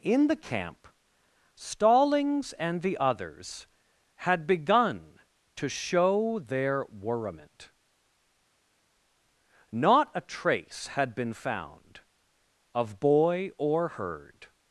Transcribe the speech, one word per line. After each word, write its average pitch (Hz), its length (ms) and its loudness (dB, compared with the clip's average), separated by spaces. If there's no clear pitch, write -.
In 262 260 4
the 302 80 2
camp, 90 520 -8
Stallings 285 1000 2
and 170 280 -4
the 180 160 -2
others 98 680 -4
had 175 320 -2
begun 165 720 0
to 143 140 -4
show 202 680 0
their 135 480 -4
worriment. 101 840 -8
Not 180 440 4
a - 80 -4
trace - 680 -4
had 131 220 -2
been 117 200 -4
found 82 680 -8
of 110 260 -4
boy 170 580 4
or 156 300 0
herd. 85 580 -10